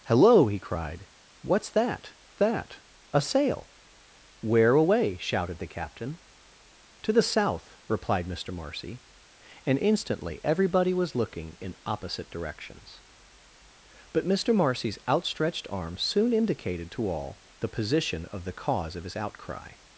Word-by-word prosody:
"Hello!" 135 - +9
he 105 -1 -2
cried. 85 -5 -7 0.4
"What's - - +1
that - - -1 0.2
that? - - 0 0.3
A 145 - +4
sail?" 270 - +1 0.7
"Where 115 +2 +5
away?" 160 - +4
shouted 90 -1 -2
the - - -10
captain. 140 +9 -8 0.8
"To 220 - 0
the 230 0 +6
south," 210 -2 0
replied 90 -1 -1
Mister 90 0 -7
Marcy. 80 -5 -9 0.6
And 135 0 +3
instantly 210 0 0
everybody 185 +3 +3
was 180 -5 -1
looking 85 -9 -4
in - - -10
opposite - - -5
directions. 85 -2 -11 1.1
But 160 +1 +1
Mister 195 +4 +3
Marcy's 125 - +1
outstretched 155 +3 0
arm 90 -3 -6
soon 215 - +2
indicated 110 - -1
to 110 -5 -3
all 70 -6 -6 0.2
the - - -5
position 115 - 0
of 95 -3 -10
the 90 - -6
cause - - -3
of - - -9
his - - -8
outcry. - - -9
125 Hz, 130 wpm, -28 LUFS, -, 1.1 s, Hello